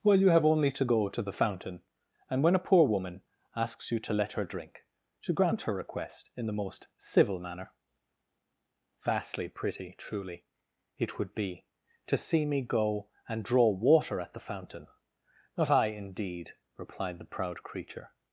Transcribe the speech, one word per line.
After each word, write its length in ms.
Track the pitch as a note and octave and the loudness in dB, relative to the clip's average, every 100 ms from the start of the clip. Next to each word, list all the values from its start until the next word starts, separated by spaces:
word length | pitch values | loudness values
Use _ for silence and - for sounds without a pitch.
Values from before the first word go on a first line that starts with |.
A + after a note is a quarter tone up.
Well, 160 | G#3+ G3 | 6 6
you 100 | F#3+ | 8
have 160 | E3 | 6
only 260 | D3+ D#3 C#3+ | 6 4 2
to 140 | - | 0
go 240 | B2 A#2 G2+ | 2 2 2
to 120 | - | -2
the 120 | G2+ | -6
fountain, 480 | - A2 F#2 G2+ F2 _ _ _ _ _ | 0 0 0 -8 -10 _ _ _ _ _
and 140 | C3 | 2
when 140 | D#3+ | 2
a 100 | F#3 | 2
poor 220 | - F3+ | 4 6
woman 360 | C#3 G2+ F#2 F2 _ _ _ A2+ | 6 2 -2 -10 _ _ _ -4
asks 340 | A2+ - - | -4 -4 -4
you 80 | A#2 | -4
to 120 | - | -2
let 200 | G#2 G2+ | -2 -2
her 120 | - | -4
drink, 400 | F#2+ F#2 D#2 - _ _ _ _ | -6 -8 -10 -18 _ _ _ _
to 100 | - | -4
grant 300 | D3+ F3+ A2+ | 0 0 0
her 120 | - | -4
request 560 | G2 - - E2 - - - | -4 -6 -8 -8 -12 -16 -8
in 100 | A2 | -4
the 60 | |
most 340 | G#2+ G2 - - _ | -4 -6 -8 -20 _
civil 440 | - G3+ A#2 F#2 | 0 2 4 0
manner."" 320 | F2+ F2 F#2 _ _ _ _ _ _ _ _ _ _ _ _ _ | -6 -10 -14 _ _ _ _ _ _ _ _ _ _ _ _ _
Vastly 440 | A#2 A2 - - F2+ | -4 -2 -4 -8 -8
pretty, 480 | - G#2 - F2+ - | -4 -6 -4 -12 -12
truly, 460 | - G#2 F#2+ F2 _ _ _ _ _ _ | -8 -6 -6 -10 _ _ _ _ _ _
it 220 | A#2 - | -4 -4
would 160 | G2 | -6
be 300 | - G2+ F2 _ _ _ _ - | -2 -4 -6 _ _ _ _ -2
to 100 | C#3 | -2
see 280 | - D#3+ | 2 0
me 160 | D3+ C#3+ | 2 -2
go 480 | A#2+ A#2+ G#2+ G#2 - _ - | 0 0 0 -2 -8 _ -8
and 160 | A2+ | -6
draw 260 | G2+ B2 A#2 | 2 4 4
water 500 | F#2+ A#2+ D#3 B2 G2 | 4 4 4 4 -6
at 140 | F2 | -6
the 40 | - | -10
fountain! 480 | - G2+ F2 E2+ D2+ _ _ _ _ _ _ - | -10 -10 -10 -14 -16 _ _ _ _ _ _ -4
Not 120 | D3+ | 2
I, 180 | C#3 A2 | 4 2
indeed!" 680 | G#2 G2 F#2+ G2 F2 E2 - _ - | -2 -8 -4 -4 -4 -10 -16 _ -16
replied 420 | F#2 - F#2+ F2 | -14 -6 -6 -6
the 60 | |
proud 400 | F2+ - F#2 E2+ | -10 -6 -6 -6
creature. 480 | - F#2+ - - - _ _ | -10 -10 -10 -14 -16 _ _